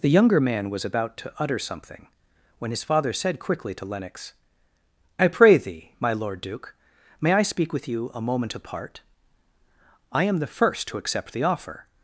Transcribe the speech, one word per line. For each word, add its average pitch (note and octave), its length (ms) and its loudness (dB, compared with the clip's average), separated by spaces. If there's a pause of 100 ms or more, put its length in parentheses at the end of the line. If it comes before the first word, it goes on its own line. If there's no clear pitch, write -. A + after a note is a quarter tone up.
The D3 80 2
younger F#3+ 320 6
man A2 300 0
was G2+ 120 -4
about A2+ 340 -4
to - 200 -14
utter C#3 220 -4
something, - 480 -12 (500)
when A#2 140 -6
his A2+ 120 -8
father D3 300 0
said F3+ 260 -4
quickly A2+ 360 -4
to - 100 -10
Lennox, G2 480 -10 (840)
'I F3+ 100 4
pray G3+ 300 10
thee, E2+ 420 -8
my A#2 140 0
Lord G#2 260 -4
Duke, - 340 -10 (460)
may E3 140 4
I G#3 80 4
speak E3 320 -2
with C#3 120 -4
you A#2 280 -4
a A2+ 80 -6
moment A#2+ 340 -2
apart? - 460 -12 (1080)
I D3+ 140 -2
am G3 140 0
the D3 80 -2
first - 420 -2
to A2 100 -6
accept - 360 -6
the A#2 100 -4
offer! D#3+ 420 -6 (180)